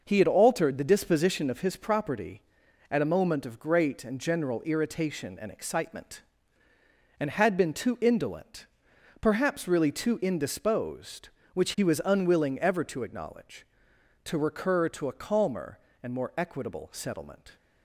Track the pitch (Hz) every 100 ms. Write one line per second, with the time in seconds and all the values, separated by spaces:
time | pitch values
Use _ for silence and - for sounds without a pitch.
0 | - 202 165 151 233 240 151 131 139 196
1 | - 160 180 - 143 120 190 - - 214
2 | 214 113 85 98 _ _ _ _ _ 143
3 | 151 180 180 151 131 113 151 170 151 123
4 | 117 131 - 170 139 113 - 156 151 -
5 | 156 - 110 92 107 - - 165 - 87
6 | - - _ _ _ _ _ _ _ _
7 | _ _ 143 - 220 185 170 147 254 240
8 | 226 233 127 82 - - - _ _ _
9 | - - 220 208 277 285 - 175 156 -
10 | 240 226 185 175 139 - 208 214 82 67
11 | - - - _ _ 180 180 - 185 151
12 | - 196 175 175 143 131 175 180 143 131
13 | 107 107 78 - - - _ _ _ _
14 | _ _ - 160 151 - 190 180 165 -
15 | 139 - - 214 190 101 62 95 _ _
16 | 123 123 127 - 180 143 113 78 - -
17 | 131 98 73 - - - _ _